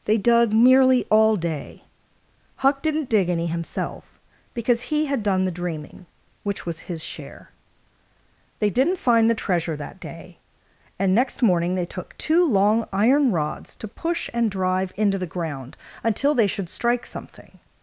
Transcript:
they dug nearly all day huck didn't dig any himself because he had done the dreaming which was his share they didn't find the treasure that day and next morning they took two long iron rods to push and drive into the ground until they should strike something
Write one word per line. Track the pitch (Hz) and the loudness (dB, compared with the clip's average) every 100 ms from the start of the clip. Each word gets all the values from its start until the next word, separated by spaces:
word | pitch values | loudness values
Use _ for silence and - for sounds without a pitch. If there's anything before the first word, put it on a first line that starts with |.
they | - 220 | 0 0
dug | 233 233 233 | 4 4 4
nearly | 214 247 262 262 254 - | 4 6 6 6 2 4
all | 214 220 | 4 4
day | 214 165 151 90 - _ _ _ _ _ _ _ - | 2 -2 -4 -8 -14 _ _ _ _ _ _ _ 0
huck | 269 285 | 0 2
didn't | 311 302 277 | -2 -2 0
dig | 214 175 | 0 2
any | 170 170 | -2 -2
himself | 170 165 - 165 - - _ _ _ _ | -4 -4 -4 -4 -6 -16 _ _ _ _
because | - 233 233 | -6 0 0
he | - 302 302 | 0 -2 0
had | 269 | -2
done | 208 190 | 0 0
the | 185 | 0
dreaming | 170 175 156 - 180 175 _ _ _ | -2 -4 -6 -10 -14 -20 _ _ _
which | 202 196 | -6 -4
was | - 165 | -6 -8
his | - 165 | -8 -8
share | - - 139 - 180 _ _ _ _ _ _ _ _ _ _ _ | -8 -10 -12 -14 -18 _ _ _ _ _ _ _ _ _ _ _
they | 208 | 0
didn't | 208 302 370 | 2 0 0
find | - 233 226 | 2 4 2
the | |
treasure | 226 - 175 165 147 | 0 0 -2 -2 -6
that | 143 - | -8 -10
day | 156 160 - - _ _ _ _ _ _ | -12 -10 -14 -18 _ _ _ _ _ _
and | 190 | 2
next | 190 269 - | 2 2 0
morning | 226 175 175 | 2 2 0
they | 185 | -2
took | 175 - - - | -4 -6 -10 -12
two | - 330 349 | 0 2 4
long | 196 208 220 - | 4 4 2 -2
iron | 196 226 285 277 | 0 2 4 2
rods | 180 151 - 156 - | 0 -2 -6 -14 -12
to | 208 | -12
push | - 330 339 - | -6 -4 -4 -4
and | 240 226 | -2 -2
drive | 190 185 185 190 - | 0 0 0 -2 0
into | 208 190 | 0 0
the | 175 | -4
ground | 180 165 139 127 - - - | -4 -4 -6 -10 -16 -20 -4
until | 226 214 277 | -2 2 2
they | 262 202 | 2 0
should | - 180 | 0 -6
strike | - 240 240 - | -2 0 -2 -4
something | - - - - - _ _ | -10 -10 -16 -20 -20 _ _